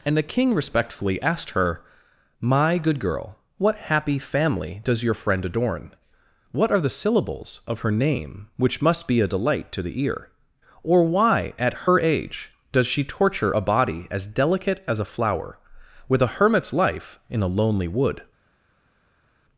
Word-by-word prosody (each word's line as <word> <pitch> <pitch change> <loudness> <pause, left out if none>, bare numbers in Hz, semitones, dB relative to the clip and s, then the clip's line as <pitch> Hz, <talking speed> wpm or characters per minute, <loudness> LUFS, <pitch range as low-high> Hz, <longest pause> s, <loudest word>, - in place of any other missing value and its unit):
And 150 +1 +1
the 155 - +3
king 250 - +1
respectfully 115 - -1
asked 165 +1 -1
her: 90 -3 0 0.6
"My 145 +8 +3
good 160 -3 0
girl, 100 -5 -5 0.2
what 215 +2 0
happy 150 -2 +1
family 135 - -2
does 120 -1 0
your 115 -2 +2
friend 95 -3 -1
adorn? 115 +6 -3 0.6
What 220 +2 +1
are 200 - +4
the 140 - +1
syllables 210 - 0
of 115 -1 -5
her 110 - 0
name, 110 -4 -2
which 130 +3 +1
must 170 +2 +2
be 125 -2 +3
a 105 - +3
delight - - -1
to - - -4
the - - -5
ear? - - -4 0.5
Or 175 +2 +5
why 200 +8 +3
at 125 0 -1
her 180 0 +5
age 160 -3 -1 0.2
does 130 -2 +3
she 125 +4 +1
torture 140 - 0
a 105 +2 +1
body 105 -4 +1
as 100 0 -5
delicate 185 - 0
as 115 -3 -1
a 105 - -4
flower - - -3 0.5
with 130 0 +2
a 125 - +1
hermit's 210 -2 +3
life - - -1
in 115 -4 -2
a 90 -1 -1
lonely 105 -4 +1
wood?" - - -1
130 Hz, 165 wpm, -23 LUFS, 110-170 Hz, 0.6 s, Or